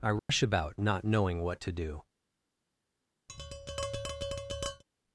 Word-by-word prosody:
I 110 - +3
rush 110 +8 +4
about 90 -5 +2
not 100 -2 +2
knowing 95 -6 +3
what 90 +2 -2
to 95 - -4
do. 80 -3 -5
95 Hz, 95 wpm, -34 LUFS, 85-105 Hz, -, rush